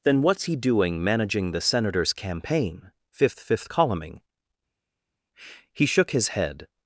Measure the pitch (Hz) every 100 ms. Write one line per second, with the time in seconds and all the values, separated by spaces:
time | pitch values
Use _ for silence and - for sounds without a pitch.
0 | 147 139 151 196 - 151 127 110 90 85
1 | 92 113 104 104 92 85 - 123 110 92
2 | 82 - 98 85 - 160 101 90 95 _
3 | _ - 135 - - 113 - - 151 87
4 | 78 - _ _ _ _ _ _ _ _
5 | _ _ _ _ - - _ - 143 -
6 | - 131 - 107 78 71 73 _